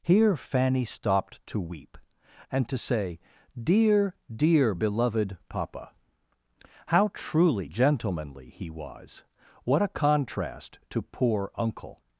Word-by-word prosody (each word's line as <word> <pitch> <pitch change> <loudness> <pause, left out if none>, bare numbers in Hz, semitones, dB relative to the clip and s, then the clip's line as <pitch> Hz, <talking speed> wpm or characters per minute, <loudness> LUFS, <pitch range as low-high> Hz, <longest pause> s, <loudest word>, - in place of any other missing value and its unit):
Here 205 +3 +6
Fanny 130 -2 +1
stopped 100 -4 -2
to - - -4
weep, 85 -5 -9 0.6
and 130 -3 0
to 130 - -2
say, 100 -8 -2 0.4
'Dear, 205 - +4 0.2
dear, 150 -4 +4
beloved 105 0 0
papa! - - -7 0.9
How 200 +5 +4
truly 155 - +2
gentlemanly 85 - -1
he - - -10
was! 80 -3 -13 0.4
What 140 +8 +3
a 205 - +3
contrast 150 - -1
to - - -2
poor 105 -6 -1
uncle! 115 -2 -5
120 Hz, 115 wpm, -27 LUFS, 100-155 Hz, 0.9 s, Here